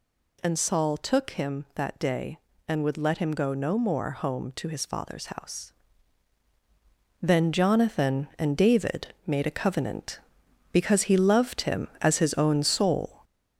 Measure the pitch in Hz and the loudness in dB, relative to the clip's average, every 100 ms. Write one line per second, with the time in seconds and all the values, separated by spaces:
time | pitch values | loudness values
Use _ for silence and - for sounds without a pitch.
0 | _ _ _ _ 175 165 - 170 156 151 | _ _ _ _ -2 -2 0 0 0 -2
1 | - 269 269 - 143 139 - - 143 - | 0 0 0 -6 -4 -6 -8 -6 -6 -4
2 | 143 127 127 156 _ _ - 156 147 147 | -4 -4 -6 -12 _ _ -6 -2 -2 0
3 | 151 165 160 151 139 135 143 214 226 139 | -2 0 -2 -2 -2 -2 -2 -2 -2 -2
4 | 113 131 143 127 127 - 160 151 - - | -4 -4 -4 -4 -8 -8 -8 -8 -6 -8
5 | - - - - - - - _ _ _ | -8 -12 -12 -12 -12 -14 -14 _ _ _
6 | _ _ _ _ _ _ _ _ _ _ | _ _ _ _ _ _ _ _ _ _
7 | _ _ 170 170 165 160 185 226 226 - | _ _ 2 4 4 2 2 4 2 2
8 | 135 135 147 - 151 143 202 233 - - | 0 0 -4 -4 -2 4 4 4 0 -6
9 | - - - 143 147 - - 156 120 104 | -12 -12 -4 -2 -2 -2 -2 -2 -4 -6
10 | - - _ _ _ _ _ 175 - 202 | -10 -16 _ _ _ _ _ 0 2 0
11 | - 190 190 220 247 - - - - - | 4 4 6 4 2 -4 -4 -4 -4 0
12 | 156 156 156 - 151 147 143 - 196 - | 0 2 0 2 2 2 0 2 2 0
13 | - - _ _ _ | -4 -12 _ _ _